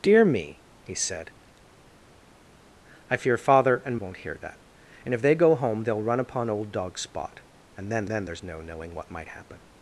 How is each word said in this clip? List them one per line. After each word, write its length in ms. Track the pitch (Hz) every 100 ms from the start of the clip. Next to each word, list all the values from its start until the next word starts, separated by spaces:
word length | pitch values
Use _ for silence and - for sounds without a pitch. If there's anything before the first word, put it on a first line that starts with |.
"Dear 240 | 196 220
me!" 380 | 214 113 73 - - -
he 140 | -
said. 340 | 92 - 87 82 - - - - - - - - - - - - - - - - - -
"I 80 | 123
fear 200 | 131 117
Father 460 | - 135 131 123
and 140 | 135
Won't 300 | 120 95 -
hear 140 | - 71
that. 180 | - - - - - -
And 80 | -
if 80 | 120
they 140 | 135
go 200 | 160 165
home 280 | 147 127 107
they'll 180 | 113 107
run 180 | 110 120
upon 300 | 123 127 117
old 220 | 104 107
dog 260 | 101 92 -
Spot. 440 | - - - - - _ - -
And 140 | 98
then 160 | 113 98
then 160 | 107 90
there's 180 | 85
no 160 | 90 80
knowing 340 | 80 82 82
what 160 | 82 -
might 180 | 85 78
happen." 320 | - - - - -